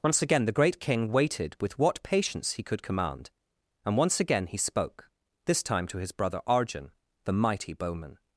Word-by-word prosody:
Once 155 +2 +5
again 140 -7 +4
the 115 - +1
great 150 +8 +4
king 115 -5 0
waited 135 +4 +1
with 100 +7 -3
what 160 +6 +3
patience 195 0 0
he - - -8
could - - -4
command, 90 -7 -4 0.6
and 105 +1 +1
once 175 +3 +4
again 100 - +1
he - - -9
spoke, - - -2 0.4
this - - +3
time 90 0 -1
to 95 - -7
his 95 +1 -6
brother 95 -1 -3
Arjun, 120 - 0 0.3
the - - -2
mighty 100 -5 0
bowman. 85 -5 -7
110 Hz, 185 wpm, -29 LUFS, 90-145 Hz, 0.6 s, Once